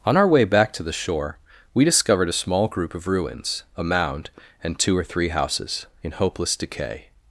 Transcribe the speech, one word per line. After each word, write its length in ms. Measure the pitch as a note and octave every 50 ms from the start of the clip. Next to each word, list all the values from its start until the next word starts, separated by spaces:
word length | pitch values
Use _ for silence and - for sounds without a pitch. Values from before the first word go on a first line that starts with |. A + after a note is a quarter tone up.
| _
On 140 | - B2+
our 100 | F#3 G3+
way 180 | F#3+ D#3+ C3+ A2+
back 280 | F#2+ G2+ G#2 G#2+ - -
to 100 | - E2
the 80 | D#2+
shore 460 | D#2+ - - - E2+ D2+ C#2+ D2 - - _ _ - - _ _ _
we 120 | B2 C#3
discovered 440 | E3+ D#3+ - - - G#2 F2+ F#2
a 40 | E2+
small 360 | E2+ - - F#2+ F2+ F#2+ G#2+
group 260 | A2 - F#2+ F2 E2 -
of 120 | F2 E2+
ruins, 580 | F#2 F#2+ F#2+ E2+ - - D#2 - - - - - _ _
a 80 | - E2+
mound 460 | E2+ F2 F2+ F2 D2 C#2 D#2 D#2+ - _ - - - _ _ -
and 140 | E2+ E2+
two 200 | - - G2+ F#2+
or 60 | F2+ F2
three 240 | - - F2 F2
houses, 580 | E2 D#2+ D#2+ C#2 C2+ - - G1+ - - - - - _ _
in 100 | - E2
hopeless 420 | - - G2 F2+ - - F2 - -
decay. 520 | - - - - - D2 A#1 A1 - - _ _ _ _ _